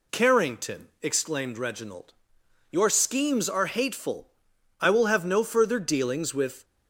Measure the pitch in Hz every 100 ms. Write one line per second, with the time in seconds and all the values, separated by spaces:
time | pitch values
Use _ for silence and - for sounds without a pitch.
0 | _ - 247 254 156 113 - 95 - _
1 | 151 - - 147 131 113 123 110 110 90
2 | - _ _ _ _ _ _ 170 208 -
3 | - 254 294 254 196 190 190 214 262 -
4 | 151 90 - _ _ _ _ _ 165 220
5 | 214 214 175 196 226 226 220 240 160 143
6 | 123 139 160 135 131 - _ _